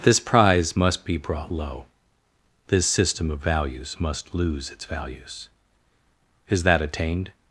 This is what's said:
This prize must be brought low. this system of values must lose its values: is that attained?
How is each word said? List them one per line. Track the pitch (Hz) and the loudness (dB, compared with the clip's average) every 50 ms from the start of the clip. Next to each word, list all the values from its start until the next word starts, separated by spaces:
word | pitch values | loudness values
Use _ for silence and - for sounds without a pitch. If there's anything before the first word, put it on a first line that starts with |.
| - | 6
This | 123 117 - | 4 4 4
prize | - - - 120 107 98 92 90 82 - - | 0 4 6 6 6 8 6 4 2 0 2
must | 92 90 92 85 - _ | 2 2 2 2 0 _
be | - 87 | -6 -6
brought | 85 - - 82 76 76 - | -6 -4 -6 -6 -6 -6 -8
low. | 87 80 76 71 67 69 - _ _ _ _ _ _ _ _ _ _ _ _ _ _ _ _ | -6 -6 -6 -8 -8 -12 -14 _ _ _ _ _ _ _ _ _ _ _ _ _ _ _ _
this | - 98 92 87 | 0 0 2 2
system | - - - 95 - - - 87 78 | 0 0 0 0 0 0 -2 -4 -4
of | 76 71 | -4 -2
values | 73 85 80 78 73 67 62 65 67 - - - | -2 0 0 0 0 -2 -6 -10 -12 -14 -6 -4
must | 85 90 85 - - - - | -2 -2 -2 -6 -10 -8 -4
lose | 87 87 85 76 71 71 - | -2 -2 -2 -2 -4 -8 -12
its | - - - | -14 -16 -12
values: | - - 73 76 - - - - - - - - _ _ _ _ _ _ _ _ _ _ _ _ _ _ _ _ _ _ _ _ - | -10 -8 -8 -8 -10 -12 -16 -16 -18 -18 -18 -18 _ _ _ _ _ _ _ _ _ _ _ _ _ _ _ _ _ _ _ _ -2
is | 107 92 82 | -2 2 4
that | 92 85 78 76 | 4 2 2 0
attained? | 76 - - 82 80 85 90 92 - _ _ _ _ | -4 -4 -4 -4 -2 -2 -4 -4 -8 _ _ _ _